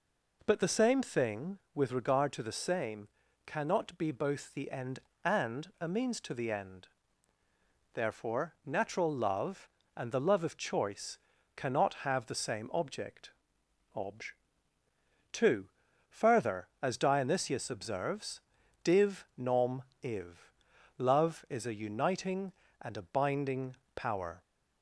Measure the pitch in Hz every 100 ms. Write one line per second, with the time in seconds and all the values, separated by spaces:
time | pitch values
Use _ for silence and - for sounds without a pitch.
0 | _ _ _ _ - 208 185 - 226 269
1 | - 160 120 104 160 196 _ 151 131 123
2 | 113 135 143 - 110 - - 180 120 107
3 | 104 _ _ _ - 156 147 214 220 175
4 | 160 127 143 143 - - 135 135 127 131
5 | _ _ 170 202 120 120 165 _ 165 202
6 | 254 214 - 127 117 104 95 92 - _
7 | _ _ _ _ _ _ _ _ _ -
8 | 110 - 117 117 160 _ 143 160 220 -
9 | 165 139 107 98 151 190 - _ _ -
10 | 120 131 151 202 165 - - 180 101 101
11 | - - _ _ _ - 139 139 196 -
12 | 139 131 110 120 - 110 120 170 143 -
13 | 104 - - _ _ _ _ _ _ 113
14 | 98 107 - - _ _ _ _ _ _
15 | _ _ _ - 220 110 95 _ _ _
16 | _ - 220 233 113 92 - _ 135 113
17 | 147 143 135 180 - 131 - 107 101 95
18 | 113 208 - - _ _ _ _ - 185
19 | 202 190 - - 127 127 123 131 131 _
20 | 131 104 87 87 - _ _ _ - -
21 | 127 139 165 156 - 131 120 104 107 107
22 | 156 190 190 185 196 _ _ _ - 104
23 | 87 135 143 139 135 131 131 127 _ -
24 | 123 101 87 90 _ _ _ _